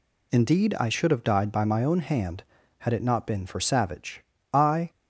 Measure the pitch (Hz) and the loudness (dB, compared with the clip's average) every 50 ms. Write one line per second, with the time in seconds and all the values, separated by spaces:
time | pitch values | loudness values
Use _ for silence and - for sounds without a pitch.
0 | _ _ _ _ _ _ - 120 117 110 156 185 208 220 - - 117 117 - - | _ _ _ _ _ _ 2 2 4 4 4 2 2 0 0 -2 -4 -4 -2 -2
1 | - 165 156 117 - 117 104 98 101 104 101 107 107 107 107 110 123 143 170 185 | 0 0 0 0 2 2 2 2 0 0 0 0 0 2 2 2 2 2 0 0
2 | 143 - 156 123 95 87 85 92 - _ _ _ _ _ _ _ - 120 110 104 | 0 -2 -2 -2 -2 -4 -6 -10 -14 _ _ _ _ _ _ _ -4 -2 -2 0
3 | 113 123 120 110 - - 110 98 92 95 - 92 - - 139 127 107 90 - - | 0 0 0 0 -2 -4 -6 -6 -6 -8 -8 -6 -4 0 0 0 0 -2 -6 -12
4 | - - - - _ _ _ _ _ _ - 139 151 151 156 165 170 165 _ _ | -12 -16 -16 -16 _ _ _ _ _ _ 2 2 2 2 0 -2 -4 -6 _ _
5 | _ | _